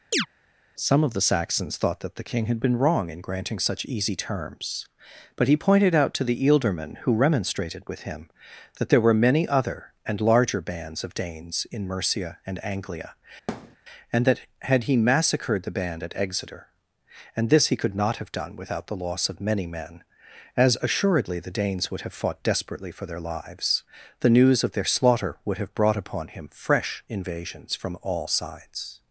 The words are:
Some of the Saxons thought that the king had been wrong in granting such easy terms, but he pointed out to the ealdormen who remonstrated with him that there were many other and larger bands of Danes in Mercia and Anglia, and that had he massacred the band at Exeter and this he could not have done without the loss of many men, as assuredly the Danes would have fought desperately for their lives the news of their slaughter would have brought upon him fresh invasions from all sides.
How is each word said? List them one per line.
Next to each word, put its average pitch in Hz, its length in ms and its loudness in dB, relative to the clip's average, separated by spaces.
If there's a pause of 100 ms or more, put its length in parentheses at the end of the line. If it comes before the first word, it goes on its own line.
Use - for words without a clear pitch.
(800)
Some 151 240 2
of 123 120 -2
the 95 80 0
Saxons 85 560 -2
thought 87 220 -2
that - 160 -8
the - 60 -10
king 113 220 -2
had 113 160 -2
been 123 160 2
wrong 127 320 0
in 82 140 -10
granting 95 360 -6
such - 280 -4
easy 104 280 -4
terms, - 720 -8 (480)
but 120 140 2
he 147 80 6
pointed 196 380 4
out 143 180 4
to 135 120 -2
the 120 200 0
ealdormen 107 560 2
who 120 140 2
remonstrated 107 760 0
with 87 120 -8
him 80 280 -10 (480)
that - 140 -2
there 131 100 8
were 113 140 6
many 127 340 4
other 127 460 -2 (100)
and 104 160 -4
larger 113 400 4
bands 82 420 -8
of 90 120 -10
Danes 82 560 -6
in 101 160 -6
Mercia 92 580 -4
and 95 180 -6
Anglia, 95 520 -8 (960)
and 120 140 2
that 127 160 4 (220)
had 131 200 2
he 127 140 2
massacred 117 680 2
the - 80 -6
band 85 320 -4
at 85 140 -8
Exeter - 520 -6 (680)
and 113 160 2
this 151 160 6
he 131 80 2
could 101 180 -2
not 104 220 0
have - 160 -10
done 90 240 -8
without 87 320 -6
the 104 80 -6
loss 90 340 -4
of 92 100 -10
many 101 280 -2
men, 82 360 -10 (540)
as 123 240 6
assuredly 131 580 0
the 90 120 -8
Danes 98 400 -2
would - 100 -6
have - 120 -8
fought - 280 -4
desperately - 480 -2
for - 160 -10
their 85 140 -8
lives 82 640 -4 (380)
the 123 80 6
news 123 340 8
of 104 80 -2
their 98 140 -2
slaughter 120 600 2
would 98 140 -2
have 101 160 -8
brought 107 220 4
upon 85 320 -6
him 78 220 -12
fresh - 560 -2
invasions 85 680 -6
from 90 260 -6
all 87 240 -2
sides. - 720 -8 (120)